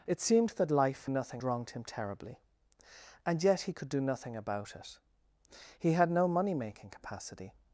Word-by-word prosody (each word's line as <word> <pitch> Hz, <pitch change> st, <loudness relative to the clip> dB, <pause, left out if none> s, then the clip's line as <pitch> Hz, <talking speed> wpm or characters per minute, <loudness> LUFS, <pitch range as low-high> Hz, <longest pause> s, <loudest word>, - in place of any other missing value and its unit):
It 175 Hz, -2 st, 0 dB
seemed 230 Hz, 0 st, +5 dB
that 185 Hz, -5 st, 0 dB
life 135 Hz, -2 st, +2 dB
nothing 130 Hz, -2 st, -3 dB
wronged 120 Hz, -2 st, -2 dB
him 120 Hz, -, -10 dB
terribly, 105 Hz, -4 st, -9 dB, 0.8 s
and 170 Hz, -1 st, +1 dB
yet 195 Hz, -1 st, +5 dB
he 190 Hz, -2 st, -5 dB
could 140 Hz, -, -10 dB
do 140 Hz, 0 st, -1 dB
nothing 130 Hz, -3 st, -3 dB
about 105 Hz, -1 st, -6 dB
it. -, -, -15 dB, 0.8 s
He 165 Hz, -2 st, +3 dB
had 175 Hz, 0 st, +5 dB
no 175 Hz, +1 st, +4 dB
money 180 Hz, +2 st, +1 dB
making 110 Hz, -6 st, -7 dB
capacity. -, -, -12 dB
135 Hz, 170 wpm, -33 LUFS, 120-175 Hz, 0.8 s, seemed